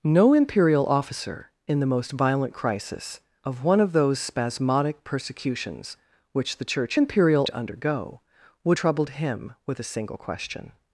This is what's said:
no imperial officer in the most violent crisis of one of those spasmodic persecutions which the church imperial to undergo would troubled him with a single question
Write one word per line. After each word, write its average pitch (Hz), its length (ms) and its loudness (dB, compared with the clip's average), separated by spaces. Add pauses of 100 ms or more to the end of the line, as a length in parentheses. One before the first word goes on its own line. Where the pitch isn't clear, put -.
no 185 300 6
imperial 180 540 4
officer - 640 -2 (160)
in 147 120 2
the 135 120 2
most 123 220 -2
violent 135 420 0
crisis - 640 -6 (240)
of 127 200 -6
one 185 160 4
of 196 140 2
those 139 240 4
spasmodic 131 880 -2
persecutions 123 920 -8 (360)
which - 260 -4
the - 80 -8
church - 300 -4
imperial 165 540 4
to - 80 -6
undergo 120 680 -6 (420)
would 175 160 4
troubled 151 360 0
him 135 440 -6 (120)
with 135 120 -6
a 120 60 -10
single - 320 -8
question - 560 -10 (220)